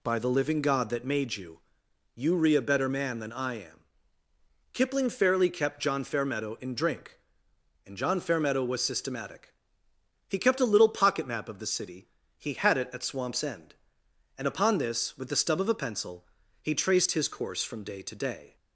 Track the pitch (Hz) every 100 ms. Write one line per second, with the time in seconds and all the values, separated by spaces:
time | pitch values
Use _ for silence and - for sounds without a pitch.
0 | 120 117 123 127 135 156 143 135 113 120
1 | 127 143 131 104 85 80 _ _ _ _
2 | _ - 143 175 160 147 120 139 135 135
3 | 139 117 110 120 131 117 82 78 _ _
4 | _ _ _ _ _ _ _ - 254 269
5 | 254 - 190 185 180 - 147 - 143 139
6 | 127 143 139 113 107 113 131 117 160 135
7 | - _ _ _ _ _ _ _ - 101
8 | 139 185 170 165 147 135 127 127 - 123
9 | - 120 101 - - _ _ _ _ _
10 | _ _ _ 190 247 254 214 208 220 -
11 | 196 196 131 113 110 98 107 - 95 90
12 | - _ _ _ 151 135 202 143 127 127
13 | - 135 127 - 147 95 80 - _ _
14 | _ _ _ - 139 - 214 196 120 117
15 | - - 127 143 - 160 190 220 127 104
16 | 98 90 _ _ _ _ - 147 - 185
17 | - 165 143 - 110 113 - 113 98 98
18 | 95 104 135 87 73 _ _